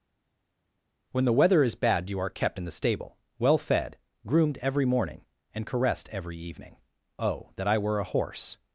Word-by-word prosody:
When 130 0 +1
the 120 - +4
weather 160 +5 +6
is 120 -4 +1
bad 100 -6 +1
you 95 - -3
are 95 +1 -1
kept 95 - -3
in 90 - -5
the 85 - -5
stable, - - -1 0.2
well - - +5
fed, - - -1 0.3
groomed 150 +3 +2
every 135 +1 +1
morning, 125 -2 -1 0.3
and 110 0 -4
caressed 125 +2 0
every 85 -5 -7
evening. 85 0 -12 0.4
Oh - - -3
that 95 +1 -3
I 110 +1 +4
were 105 0 -1
a - - -2
horse!" - - -1
110 Hz, 180 wpm, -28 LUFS, 95-130 Hz, 0.4 s, weather